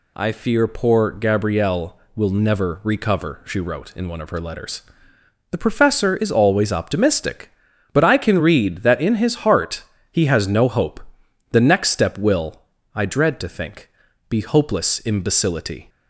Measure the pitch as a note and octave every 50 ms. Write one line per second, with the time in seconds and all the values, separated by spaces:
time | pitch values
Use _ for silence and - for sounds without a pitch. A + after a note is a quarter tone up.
0 | _ _ _ - G2+ A2 A2 - - B2 A#2 A2+ A2+ A2 - - - A#2+ A#2 A2+
1 | A2 G2+ - G2+ A2+ A2 G#2+ G#2 G#2 G#2+ G#2 G#2 G#2 G2 F2+ F2+ E2 E2+ - _
2 | _ _ _ G#2+ G#2+ G2 F#2+ G2+ G#2+ G#2+ G#2+ F#2+ F#2+ F2 D#2+ F#2+ G#2 G#2+ G#2+ -
3 | - A2 G2+ E2+ F2 D#2+ C2+ - - - - G2+ F2 E2+ D#2 C#2+ - - - -
4 | F#2 E2+ E2+ E2 D#2 - F2 E2 E2+ E2 D#2+ D2+ - - - - _ _ - _
5 | _ _ _ _ _ _ _ _ _ _ - E3+ - A3+ - - C#4+ C#4+ C4+ -
6 | G#3 F#3+ F#3+ - A3 G3 - G#2+ G#2 G2+ G2 G2+ G#2+ G#2+ G2+ E2+ - - - D#3+
7 | A#3+ D4+ - - - - - _ - _ _ _ _ _ _ _ _ _ _ D3
8 | D3+ F3+ B3 C#4+ - A3+ G3 F3 D3+ E3 E3+ C3+ G#2 F#2 E2+ F2+ G#2+ A#2+ B2+ -
9 | D3 G3+ A#3+ G3 A#3 A#3+ - - - A3 G3 G#2 E2+ - - - - _ _ _
10 | _ _ _ E3+ E3 C3+ C#3 A2+ G2+ F#2+ G2+ G#2+ B2 B2 - A#2+ F2 D2+ - -
11 | - - - _ _ _ _ _ _ _ - - A#2 C#3 F3 G3 - - - -
12 | G#2+ F#2 - G2 G2+ G#2+ G2 F2 D#2+ D#2 - _ _ _ _ _ _ _ _ G#2+
13 | G#2 G2 - B2+ D#3 D#3+ C#3 - - G#2 - - E2+ D2 - - - _ _ _
14 | _ _ _ _ _ _ A#2 A2 G#2 - - D3+ D3 - G#2 E2+ - - - -
15 | - A2+ G#2+ G2+ F2 G2+ F2+ - - G2 E2 D#2+ - - D#2+ B1+ - _ _ _
16 | _